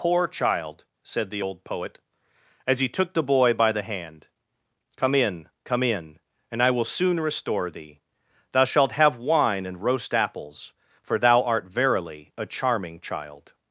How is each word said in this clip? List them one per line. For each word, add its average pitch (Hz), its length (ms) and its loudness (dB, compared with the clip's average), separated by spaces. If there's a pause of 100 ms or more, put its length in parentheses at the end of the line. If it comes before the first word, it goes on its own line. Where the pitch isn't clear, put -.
"Poor 175 260 2
child!" 87 560 -2 (200)
said 110 260 -4
the 101 140 -4
old 95 240 -6
poet, 92 340 -8 (640)
as 131 140 0
he 131 80 0
took 185 260 -2
the 165 80 2
boy 131 320 4
by 110 200 2
the 101 100 -2
hand. 85 460 -12 (680)
"Come 131 180 0
in, 101 360 0 (160)
come 127 180 0
in, 85 360 -4 (300)
and 117 140 -2
I 127 80 4
will 120 140 0
soon 180 340 0
restore 113 500 -2
thee! 78 300 -14 (540)
Thou 131 100 4
shalt 131 300 2
have 147 240 4
wine 120 480 0
and 90 180 -8
roast 123 320 -2
apples, 87 560 -4 (300)
for 113 160 -2
thou 120 260 6
art 113 220 0
verily 92 720 -2
a 110 80 -6
charming 98 560 -4
child!" 73 540 -10 (160)